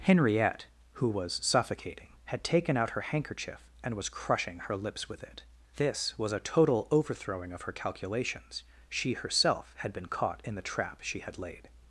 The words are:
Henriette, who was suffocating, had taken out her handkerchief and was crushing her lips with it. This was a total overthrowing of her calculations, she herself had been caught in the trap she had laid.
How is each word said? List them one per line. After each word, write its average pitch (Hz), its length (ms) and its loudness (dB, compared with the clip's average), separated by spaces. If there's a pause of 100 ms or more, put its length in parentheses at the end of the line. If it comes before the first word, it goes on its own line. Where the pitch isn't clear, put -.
Henriette, 113 640 6 (280)
who - 140 0
was 98 360 -2
suffocating, - 640 0 (160)
had - 180 -6
taken 165 320 2
out 113 160 2
her - 100 -2
handkerchief - 680 -6 (140)
and 117 120 -4
was 98 140 -6
crushing - 500 -2
her - 160 -4
lips 101 320 -6
with - 160 -10
it. - 200 -16 (320)
This - 420 -2
was 107 160 0
a 101 60 0
total 143 520 4
overthrowing 101 600 0
of 87 120 -10
her - 80 -6
calculations, - 920 -4 (260)
she - 240 -2
herself - 640 2
had 104 160 -4
been 90 140 -8
caught - 360 -2
in 110 120 -6
the 95 60 -6
trap - 400 -4
she - 180 -6
had - 180 -10
laid. - 320 -10 (220)